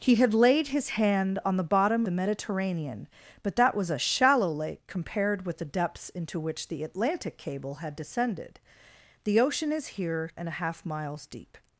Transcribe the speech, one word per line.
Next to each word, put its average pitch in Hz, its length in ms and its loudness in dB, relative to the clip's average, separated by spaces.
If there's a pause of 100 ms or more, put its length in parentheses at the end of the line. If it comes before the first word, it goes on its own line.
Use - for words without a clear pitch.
He 247 140 6
had 220 180 4
laid 254 360 6
his 269 200 -2
hand 196 560 2
on 190 120 2
the 185 60 0
bottom 208 440 2
the 190 40 -2
Mediterranean, 185 960 -2 (360)
but 202 140 -2
that 240 200 4
was 185 140 0
a 143 80 0
shallow 262 520 4
lake 156 360 -4
compared 202 580 -2
with 175 140 -6
the 165 80 -6
depths 175 420 -2
into 170 320 -6
which 156 300 -6
the 147 140 -4
Atlantic 208 520 -4
cable 139 400 -8
had 151 180 -8
descended. 214 680 -6 (680)
The 214 160 4
ocean 294 320 0
is - 240 -6
here 165 380 -2
and 170 120 -8
a 156 100 -6
half 170 260 -6
miles 151 440 -8
deep. - 300 -16 (220)